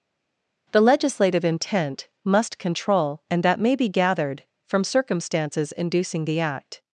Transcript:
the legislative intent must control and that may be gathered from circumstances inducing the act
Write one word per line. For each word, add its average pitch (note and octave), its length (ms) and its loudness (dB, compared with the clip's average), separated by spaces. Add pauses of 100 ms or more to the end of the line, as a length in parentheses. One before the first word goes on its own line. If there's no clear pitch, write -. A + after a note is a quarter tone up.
(720)
the A3 100 6
legislative A3 640 2
intent D#3+ 600 -2 (160)
must G3 340 0
control E3+ 720 -2
and F3 140 0
that F3+ 160 2
may B3 160 2
be B3+ 120 0
gathered F3+ 540 -2 (240)
from G3 160 0
circumstances E3 880 -2
inducing F3 540 -2
the D#3 160 -2
act D3+ 400 -6 (160)